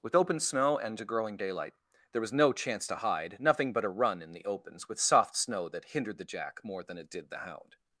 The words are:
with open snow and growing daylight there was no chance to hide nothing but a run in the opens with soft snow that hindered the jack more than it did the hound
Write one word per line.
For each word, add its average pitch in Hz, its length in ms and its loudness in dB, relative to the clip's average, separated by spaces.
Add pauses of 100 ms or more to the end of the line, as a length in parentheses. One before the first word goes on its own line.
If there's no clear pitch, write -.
with 117 120 -2
open 175 240 6
snow 143 400 2
and 110 280 -6
growing 110 300 -2
daylight 92 360 -4 (380)
there 117 100 0
was 110 120 -2
no 143 200 8
chance - 340 -4
to 90 100 -4
hide 90 420 -2
nothing 139 320 2
but 107 140 0
a 101 40 0
run 95 320 0
in 80 100 -14
the 85 140 -14
opens 98 440 -8
with 110 100 -8
soft - 380 4
snow 92 320 -2
that 85 160 -10
hindered 107 320 -4
the 92 80 -10
jack 78 380 -10
more 95 200 -8
than 87 140 -12
it 80 120 -14
did 78 200 -10
the 78 80 -10
hound - 380 -12 (240)